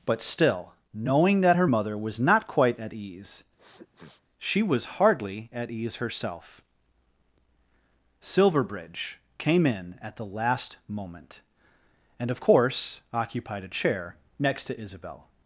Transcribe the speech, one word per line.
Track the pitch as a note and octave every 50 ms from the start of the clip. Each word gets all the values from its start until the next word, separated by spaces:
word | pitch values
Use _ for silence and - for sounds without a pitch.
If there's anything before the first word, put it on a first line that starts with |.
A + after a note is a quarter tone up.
| _
But | - A2+ -
still, | - - - - E3 C#3 G2+ F2+ E2+ - _ _ _ _ -
knowing | G#2+ A2+ B2+ C3+ D3 E3+ G3 G3+ G3
that | F#3 F3 F3
her | F3 F3+
mother | D#3 A#2+ A2 G2+ G#2+ G#2+
was | G#2 G#2+ A2 G2+ G#2
not | B2 D#3 G#3 A3 -
quite | - - D#3 C3 B2 A#2 -
at | A2+ G#2+ -
ease, | A2 G2+ G2 F2 F#2 G#2 - - - - _ _ _ _ - - - - _ _ _ D#3+ D3+ - _ _ _ _ _
she | - - - F#3+
was | A3+ G3 D3 A#2 - - -
hardly | - F#3 A3 G3 C3 G#2+ F#2+ F#2+ G#2+ A2+ A#2
at | - A#2+ A#2+ A#2
ease | A2+ A2 A2+ A2+ -
herself. | - B2 A2+ - - - G#2 F2 E2+ - - - - _ _ _ _ _ _ _ _ _ _ _ _ _ _ _ _ _ _ _ _ _ _ _ _ _ _ _ _ _ _ _ _
Silverbridge | - - - F3+ G3 G3 D#3+ C#3+ A#2+ G2 G#2 F#2 E2 E2 E2+ - - - - _ _ _ _ -
came | - D3+ E3 F3+ E3
in | C3+ A2+ F#2+ F2 F2+ F2+ -
at | B2 G#2+ -
the | - A2
last | G2 F#2 A2 A2+ A#2+ B2+ A#2+ - - - _ _ -
moment, | G#2 G#2 G2 F2+ E2+ E2+ - _ - - _ _ _ _ _ _ _ _ _ _ _ _ _ _ _ _
and | B2 A#2+
of | B2 -
course | - - G#3 C#3 A#2+ C3 - - - - - - _ _
occupied | - A#2 A2+ - - B2 - - G#2+ G2+ F#2+
a | F2+
chair | - - - E3 A2+ F#2+ F2 E2+ - _ _ _ _ -
next | C#3 C#3 C3 - -
to | - B2+ -
Isabel. | A2 G2 G2 E2 - E2+ C#2+ - - _ _ _ _